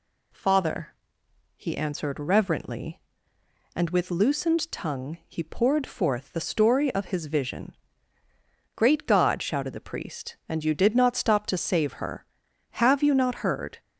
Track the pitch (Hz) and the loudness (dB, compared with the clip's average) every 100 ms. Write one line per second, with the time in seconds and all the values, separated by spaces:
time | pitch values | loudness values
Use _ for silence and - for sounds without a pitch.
0 | _ _ _ _ 196 190 165 - 156 _ | _ _ _ _ 2 2 2 -4 -8 _
1 | _ _ _ _ _ _ - 156 151 143 | _ _ _ _ _ _ -6 -2 -4 -4
2 | 147 135 147 202 202 156 - 120 160 - | -6 -4 2 2 2 -2 -4 -6 -6 -10
3 | _ _ _ _ _ _ _ - 170 180 | _ _ _ _ _ _ _ -4 0 0
4 | 175 170 233 294 330 330 - - 165 131 | -2 2 2 2 0 0 -2 -6 -4 -4
5 | 135 170 _ - 160 - 254 302 269 - | -6 -12 _ -8 -6 0 2 2 -2 -2
6 | 165 123 - - - - 214 262 294 196 | -2 -2 -4 -8 -4 2 4 4 0 -2
7 | 202 180 156 151 127 76 - _ _ _ | -4 -6 -2 -2 -2 -8 -12 _ _ _
8 | _ _ _ _ _ _ _ - 240 302 | _ _ _ _ _ _ _ 2 2 2
9 | - 202 135 80 - 143 131 - - - | 4 4 4 2 -2 -4 -4 -8 -8 -8
10 | - - - - - 160 156 151 196 233 | -8 -12 -14 -16 -6 -2 -2 2 4 4
11 | 247 - - 208 - 180 - 175 143 - | 2 0 0 0 0 -6 0 0 0 -4
12 | - - _ _ _ _ _ - 233 277 | -8 -8 _ _ _ _ _ 0 2 4
13 | 294 269 254 - 196 139 73 - _ | 4 2 0 0 -2 -2 -6 -10 _